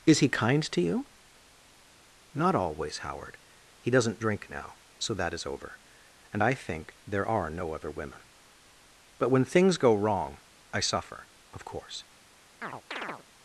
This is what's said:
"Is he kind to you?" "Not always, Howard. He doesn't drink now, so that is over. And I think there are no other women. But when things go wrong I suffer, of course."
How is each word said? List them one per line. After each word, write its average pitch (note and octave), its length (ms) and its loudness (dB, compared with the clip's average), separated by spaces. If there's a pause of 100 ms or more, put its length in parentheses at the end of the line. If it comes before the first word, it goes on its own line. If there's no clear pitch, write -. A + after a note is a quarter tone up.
"Is D#3 140 8
he C#3 100 4
kind C3+ 420 2
to F3 100 0
you?" F#3 260 0 (1300)
"Not E3 220 2
always, D#2 440 -2
Howard. C#2+ 380 -10 (420)
He A#2+ 100 -2
doesn't A#2 300 4
drink G#2+ 300 -4
now, D2 240 -12 (240)
so - 160 -4
that F2 200 -2
is E2 120 -10
over. - 340 -10 (520)
And G#2 120 0
I B2 120 4
think - 420 -8 (100)
there G2 200 -2
are G2+ 240 0
no E2+ 220 -6
other D#2 180 -8
women. D2+ 300 -10 (960)
But B2 120 0
when C3 140 6
things F3+ 340 6
go A#2 160 6
wrong F#2+ 460 0 (340)
I G#2 60 0
suffer, - 480 -4 (260)
of - 100 -14
course." - 400 -12 (1400)